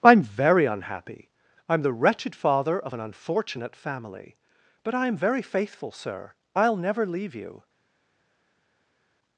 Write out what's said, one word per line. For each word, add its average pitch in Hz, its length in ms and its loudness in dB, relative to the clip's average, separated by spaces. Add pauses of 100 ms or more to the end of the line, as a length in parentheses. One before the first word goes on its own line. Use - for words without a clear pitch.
'I'm 233 200 10
very 139 420 2
unhappy. 101 640 -8 (400)
I'm 165 140 0
the 139 100 2
wretched 165 400 0
father 143 460 0
of 127 160 -10
an 117 80 -8
unfortunate 120 760 -6
family; 113 600 -12 (480)
but 233 100 -4
I 254 120 0
am 226 100 -2
very 220 240 0
faithful, 190 500 -6
sir. 98 400 -12 (240)
I'll 214 220 2
never 202 280 -2
leave 175 300 -8
you. 95 280 -14 (1700)